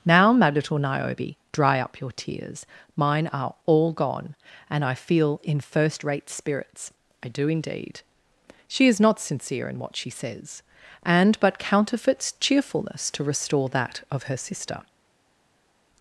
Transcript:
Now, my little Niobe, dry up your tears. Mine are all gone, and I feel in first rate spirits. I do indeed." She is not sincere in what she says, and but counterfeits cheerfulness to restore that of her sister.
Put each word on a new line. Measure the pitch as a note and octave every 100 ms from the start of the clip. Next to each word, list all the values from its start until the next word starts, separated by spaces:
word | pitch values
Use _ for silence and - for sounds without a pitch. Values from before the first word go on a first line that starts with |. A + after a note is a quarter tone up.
Now, | E3+ E3+ G#3
my | B3 D#3+
little | D3 - D3+
Niobe, | C#3 C3+ B2+ B2+ B2+ - _
dry | - C#3 C3+
up | B2 -
your | C3
tears. | - - - - - - - _
Mine | - D3 D3+ D#3+
are | C#3 B2+ - -
all | D#3 E3
gone, | D#3+ C#3 - - - - - _
and | D3+
I | C#3
feel | B2+ - E3+ D3+ D3
in | - D3
first | - D#3 D#3 -
rate | D3 C#3+ -
spirits. | - - C#3 - - - _ _ _
I | B2+
do | A#2 D3
indeed." | D#3+ - - - - _ _ _ _ _ _ _
She | - C4
is | G#3
not | A3 G#3+
sincere | - C#3 - B2+ B2+
in | B2+
what | B2
she | - B2
says, | - B2+ - - - _ _ - -
and | F3 F3 G3 G#3+
but | G3 -
counterfeits | - G3+ G#3+ A#3 - C4+ - -
cheerfulness | - C#4 - D#3 - - -
to | -
restore | C#3+ C#3+ - D3 C3
that | C3+ A#2+ - -
of | C#3
her | - B2+
sister. | - - - - _ _ _ _ _ _ _ _ _ _ _ _